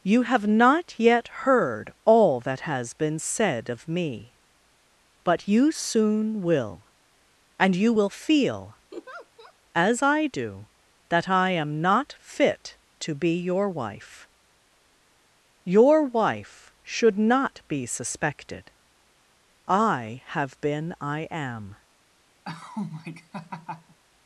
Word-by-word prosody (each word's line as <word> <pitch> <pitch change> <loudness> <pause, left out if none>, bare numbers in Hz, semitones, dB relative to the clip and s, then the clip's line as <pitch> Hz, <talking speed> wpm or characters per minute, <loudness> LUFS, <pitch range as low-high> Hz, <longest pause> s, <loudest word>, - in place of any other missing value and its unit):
You 225 +6 +3
have 245 -3 0
not 250 +10 +4
yet 235 0 +4 0.2
heard 265 -2 +1
all 215 - +6
that 130 +2 -6
has 120 -2 -6
been 155 0 -3
said 160 - -2
of 120 +5 -9
me; 140 - -6 0.9
but 175 +2 0
you 240 +9 +4
soon 215 -6 -1
will, 160 - -2 0.7
and 190 +1 +4
you 225 +6 +2
will 210 -3 +2
feel, 300 +8 -1 1.0
as 215 +10 +2
I 300 +2 +3
do, 110 - -9 0.4
that 170 +1 +1
I 185 0 +3
am 155 -3 -3
not 210 - +1
fit - - -2 0.2
to 160 - -5
be 165 +3 -1
your 185 +3 -2
wife. 120 - -11 1.3
Your 255 +12 +6
wife 205 - -3
should 225 -3 +1
not 245 +5 +1
be 145 -6 -5
suspected; 115 - -6 0.9
I 155 - 0
have 140 -5 -5
been 150 +3 -4
I 145 +3 -6
am. 115 - -9
185 Hz, 105 wpm, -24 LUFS, 145-225 Hz, 1.3 s, all